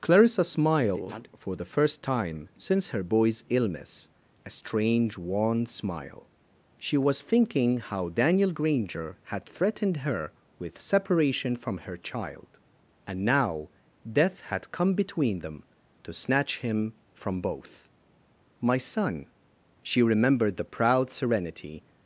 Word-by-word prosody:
Clarissa 205 +3 +7
smiled 155 - +1
for 95 - -7
the 90 -1 -10
first 150 0 +2
time 85 - -3
since 190 0 +1
her 100 -6 -3
boy's 110 +4 +2
illness 115 -10 -2 0.3
a - - -13
strange 115 0 0
wan 110 +6 0
smile. 85 - -7 0.5
She 145 - 0
was 140 0 +2
thinking 140 - +3
how 100 -6 -5
Daniel 185 - +3
Granger 125 - -2
had - - -7
threatened 200 -1 0
her 130 - -3 0.2
with - - -10
separation 165 -10 +2
from 115 -6 -6
her - - -8
child; - - -9 0.5
and 95 0 -6
now 115 - +2 0.4
Death 155 - +3
had - - -5
come 185 +2 +1
between 165 - 0
them 80 -3 -11 0.3
to - - -11
snatch 135 +2 0
him 110 -2 -2 0.2
from 95 -3 -5
both. - - -7 0.7
"My 125 +1 +3
son!" 125 - -3 0.5
She 125 - +2
remembered 115 -3 +4
the - - -4
proud 130 +3 +2
serenity 85 - -3
120 Hz, 130 wpm, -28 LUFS, 100-150 Hz, 0.7 s, Clarissa